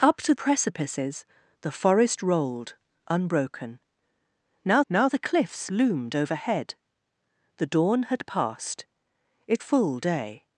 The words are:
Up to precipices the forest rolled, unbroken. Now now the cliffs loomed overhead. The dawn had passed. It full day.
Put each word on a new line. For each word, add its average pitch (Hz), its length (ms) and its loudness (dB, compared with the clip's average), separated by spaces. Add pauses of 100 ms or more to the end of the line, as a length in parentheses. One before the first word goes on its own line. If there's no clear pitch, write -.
Up 294 220 6
to 311 100 2
precipices 151 920 -2 (360)
the 160 100 -4
forest 202 500 2
rolled, 139 540 -2 (320)
unbroken. 151 720 -2 (880)
Now 220 240 4
now 208 200 2
the 269 160 -2
cliffs - 480 -2
loomed 175 460 0
overhead. 147 580 -2 (840)
The 160 80 0
dawn 185 360 2
had - 240 -4
passed. - 580 -6 (600)
It - 160 0
full 175 420 0
day. 120 460 -4 (120)